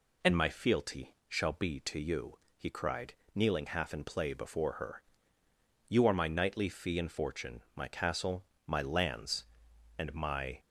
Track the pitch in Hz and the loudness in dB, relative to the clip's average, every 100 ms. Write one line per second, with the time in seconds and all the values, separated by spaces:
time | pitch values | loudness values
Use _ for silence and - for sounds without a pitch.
0 | _ _ 185 87 78 - 127 85 - - | _ _ 4 4 2 2 2 2 0 -10
1 | 65 _ _ - 80 73 92 69 - 78 | -12 _ _ -2 0 0 -2 -2 -4 -4
2 | 76 80 58 - _ _ - - 76 120 | -2 -2 -4 -14 _ _ -8 -2 -2 -2
3 | 127 - _ 101 110 87 71 87 78 78 | -8 -16 _ 2 2 2 -2 -4 -2 -6
4 | 71 - 76 67 58 85 76 - 58 - | -6 -2 -2 -4 -6 -2 -2 -2 -8 -10
5 | _ _ _ _ _ _ _ _ _ 113 | _ _ _ _ _ _ _ _ _ 6
6 | 117 92 80 82 95 107 98 - 87 85 | 8 6 2 2 0 2 -2 -2 -2 0
7 | 85 - 73 - - 58 _ - 67 - | 0 -2 -2 -4 -10 -12 _ -8 -8 -2
8 | 87 85 92 92 - _ - 76 67 82 | 0 0 -2 -4 -8 _ -2 -2 2 2
9 | 87 57 53 - - - - - - - | 2 -2 -6 -6 -6 -20 -20 -20 -16 -6
10 | 78 80 78 69 67 65 _ | -6 -2 -2 -2 -4 -8 _